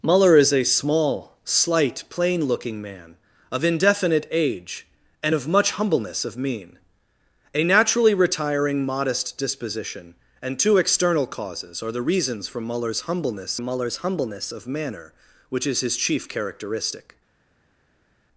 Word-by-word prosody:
Muller 180 Hz, 0 st, +7 dB
is 145 Hz, -1 st, +8 dB
a 135 Hz, -2 st, +3 dB
small, 150 Hz, +3 st, +1 dB
slight, 165 Hz, -7 st, +2 dB
plain 175 Hz, -2 st, 0 dB
looking 120 Hz, -4 st, -3 dB
man, 90 Hz, -5 st, -14 dB, 0.3 s
of 130 Hz, +4 st, -3 dB
indefinite 170 Hz, -2 st, +3 dB
age, 145 Hz, -, -2 dB, 0.3 s
and 155 Hz, +1 st, +2 dB
of 150 Hz, -5 st, -1 dB
much 200 Hz, +5 st, +4 dB
humbleness 200 Hz, -, -1 dB
of -, -, -8 dB
mien. 120 Hz, -9 st, -6 dB, 0.7 s
A 155 Hz, +2 st, +2 dB
naturally 220 Hz, +4 st, +6 dB
retiring, 145 Hz, -6 st, +1 dB
modest 130 Hz, -1 st, -2 dB
disposition, 110 Hz, -9 st, -6 dB, 0.3 s
and 130 Hz, 0 st, -6 dB
two 210 Hz, +6 st, +5 dB
external 175 Hz, -5 st, +3 dB
causes 90 Hz, -3 st, -8 dB
are 115 Hz, -, -4 dB
the 120 Hz, +1 st, -5 dB
reasons 125 Hz, -, -1 dB
for 120 Hz, -, -8 dB
Muller's 115 Hz, -1 st, -3 dB
humbleness 125 Hz, -, -4 dB
Muller's 125 Hz, -1 st, -4 dB
humbleness 130 Hz, -, -4 dB
of 110 Hz, +2 st, -13 dB
manner, 140 Hz, -3 st, -7 dB, 0.4 s
which 130 Hz, +1 st, -3 dB
is 135 Hz, -3 st, 0 dB
his 120 Hz, -1 st, 0 dB
chief -, -, -1 dB
characteristic. -, -, -6 dB
140 Hz, 135 wpm, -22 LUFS, 120-170 Hz, 0.7 s, is